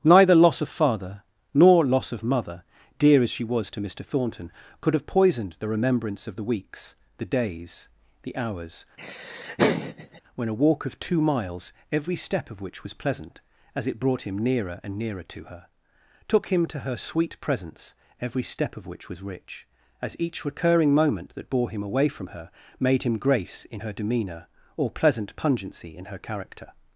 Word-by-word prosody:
Neither 185 +3 +10
loss 170 -3 +7
of 150 - -2
father, 100 - 0 0.3
nor 170 +2 +9
loss 130 0 +1
of 115 -3 -7
mother, 115 -9 -2 0.3
dear 145 -2 +7
as 120 - +2
she - - -3
was 115 -3 -2
to - - -7
Mister 100 -4 -8
Thornton, 115 - -4 0.3
could 155 -1 +2
have 150 - -2
poisoned 165 - +2
the 110 - -5
remembrance 110 -2 -1
of 110 - -9
the 110 - -7
weeks, 115 -4 -6 0.2
the - - -5
days, 90 -9 -4 0.4
the - - -9
hours, 95 -10 -7 1.5
when 120 -2 -4
a 110 - -3
walk 145 +4 +3
of 135 - -7
two 170 -3 0
miles, 105 - -1 0.2
every 155 +4 -1
step 190 -3 -4
of 105 -3 -13
which 95 -2 -11
was - - -10
pleasant, - - -6 0.3
as - - -3
it - - -4
brought 130 -1 0
him 100 0 -6
nearer 115 -7 -1
and 100 -1 -8
nearer 105 -5 -5
to - - -13
her, - - -17 0.6
took 215 -2 +2
him 175 -3 +2
to 150 - -8
her 130 -2 -4
sweet 165 +7 -2
presence 95 - -5 0.3
every 125 +1 -3
step - - -4
of - - -13
which - - -12
was 90 +1 -11
rich, 95 -2 -11 0.3
as - - -5
each 170 0 -4
recurring 160 +1 +3
moment 150 0 +2
that - - -11
bore 125 -2 0
him 105 -2 -5
away 135 +8 +2
from 100 -10 -9
her 85 -1 -13 0.3
made 130 0 +3
him 115 -3 0
grace 135 -9 0
in 105 -3 -11
her 110 +1 -7
demeanour, 105 -5 -4 0.3
or - - -1
pleasant 120 -10 +1
pungency 95 - -3
in 90 - -12
her 95 0 -11
character. - - -10
120 Hz, 185 wpm, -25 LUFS, 100-145 Hz, 1.5 s, Neither